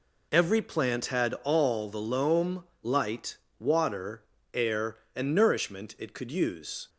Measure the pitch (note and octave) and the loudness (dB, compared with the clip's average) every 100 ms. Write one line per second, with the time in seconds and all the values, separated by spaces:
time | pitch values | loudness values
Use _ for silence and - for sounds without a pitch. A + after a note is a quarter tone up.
0 | _ _ _ D#3 E3+ A3 - E3 B2+ A#2+ | _ _ _ 2 4 2 2 0 2 0
1 | - B2+ A#2+ A2+ D3+ D#3+ C3+ A2 G#2+ G#2 | 0 0 0 0 2 4 4 2 -2 -4
2 | A2 B2+ D3 E3+ F3 F3+ - _ A2+ C#3 | -2 0 2 2 0 -4 -10 _ -2 0
3 | A2 A#2 - - _ _ A#2+ D#3+ D#3 G2 | 0 -4 -8 -14 _ _ 0 2 2 -2
4 | F#2+ A2+ _ _ _ B2+ A#2 G#2+ A2 - | -8 -10 _ _ _ -2 0 0 -2 -6
5 | _ - C#3 E3 A3 A#2+ - G2 G#2+ - | _ -4 0 4 4 2 -2 -8 -12 -10
6 | A2 - A#2+ D#3+ C#3 E2+ D2 - - | -12 -8 -6 0 -2 -2 -10 -12 -12